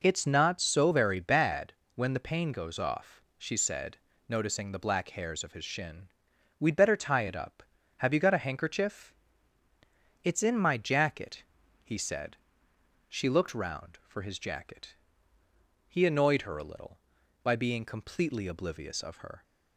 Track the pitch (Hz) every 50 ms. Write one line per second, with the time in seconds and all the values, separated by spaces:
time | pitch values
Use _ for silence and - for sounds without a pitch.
0 | - 190 185 - - 147 139 143 151 170 180 - - - - 147 143 170 165 143
1 | 113 101 95 92 85 - 135 151 151 104 78 71 73 - _ _ _ _ _ -
2 | 123 131 131 131 - - 160 165 170 156 123 98 82 82 82 - 92 71 58 -
3 | - - - - _ _ _ _ - - 120 104 - - 85 65 69 - - _
4 | _ _ _ _ _ - 117 113 104 104 - - 101 98 95 95 - 107 98 95
5 | 92 - - 101 87 82 80 - - 78 - 73 - - - - 90 82 78 85
6 | 98 - _ _ _ _ _ _ _ _ _ _ 147 165 156 - 196 220 214 202
7 | - - 143 127 107 95 92 - - - _ - - _ _ _ _ _ _ _
8 | - 127 143 151 180 190 190 165 - 135 131 - - 160 - - 196 208 - -
9 | - - _ _ _ _ _ _ _ _ _ _ _ _ _ _ _ _ _ _
10 | _ _ _ _ _ 175 175 - 208 226 247 226 190 160 135 117 - - 139 139
11 | 156 147 - - - - - - - _ _ _ _ _ _ _ _ - 117 101
12 | - - - - 76 - - _ _ _ _ _ _ _ _ _ _ _ _ _
13 | _ _ - - - 131 131 170 180 - - 117 95 87 78 76 82 87 - -
14 | _ _ - 104 95 101 92 - - 101 80 69 - - - - - - - _
15 | _ _ _ _ _ _ _ _ _ _ _ _ _ _ _ _ _ _ _ 180
16 | 180 175 151 147 143 143 143 139 - 104 80 76 76 78 80 - - - - _
17 | _ _ _ _ _ _ _ _ _ 123 120 113 123 120 120 117 110 - - 113
18 | - - - - 175 151 131 110 98 92 85 82 92 85 78 80 73 - 78 -
19 | - 82 80 - - - - - _ _ _ _ _ _ _